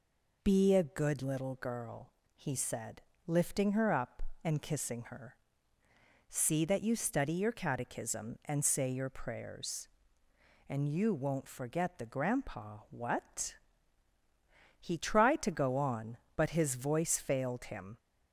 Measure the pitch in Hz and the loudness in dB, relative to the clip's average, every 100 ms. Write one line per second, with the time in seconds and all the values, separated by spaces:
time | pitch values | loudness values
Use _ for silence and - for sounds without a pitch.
0 | _ _ _ _ 202 190 196 190 151 - | _ _ _ _ 4 6 8 6 4 0
1 | 147 139 135 135 131 131 127 120 117 113 | 0 0 -2 -2 -4 -6 -6 -6 -8 -12
2 | 120 _ _ _ 156 131 - 120 110 - | -16 _ _ _ -6 -2 -2 -4 -8 -14
3 | _ _ - 170 170 - 202 202 220 147 | _ _ 2 2 2 2 2 4 4 2
4 | 127 - - - 170 151 - 147 - 117 | 0 -2 -2 0 -2 -2 0 -4 -2 -6
5 | 120 120 113 - _ _ _ _ _ _ | -8 -14 -16 -20 _ _ _ _ _ _
6 | _ _ _ - - 156 160 196 208 226 | _ _ _ 0 2 4 4 2 2 0
7 | - 156 156 170 214 240 170 127 123 - | 0 0 2 2 0 -2 -2 -2 -4 -6
8 | 113 - 110 - - 143 - - 131 127 | -4 -4 -6 -10 -2 0 2 2 0 -2
9 | 131 - - 110 107 98 - - - _ | -4 -6 -8 -8 -10 -10 -8 -8 -12 _
10 | _ _ _ _ _ _ - 139 147 156 | _ _ _ _ _ _ -6 -2 0 0
11 | 220 156 139 135 - - 123 165 180 - | 0 0 -2 -4 -6 -10 -6 -2 -2 -4
12 | 113 127 156 269 - 117 107 107 - 120 | -8 -2 0 0 -4 -10 -12 -14 -16 -8
13 | 120 269 - - - - _ _ _ _ | -2 -2 -4 -8 -8 -10 _ _ _ _
14 | _ _ _ _ _ - - _ - 170 | _ _ _ _ _ -20 -20 _ -6 -4
15 | - 214 233 311 - 156 135 127 143 113 | 2 6 6 4 0 0 0 2 0 -2
16 | 110 117 _ - 156 160 151 123 139 156 | -6 -12 _ 0 2 2 0 0 0 2
17 | 165 - - 135 127 123 - 107 95 117 | 2 -2 0 0 0 -4 -8 -10 -10 -16
18 | _ _ _ | _ _ _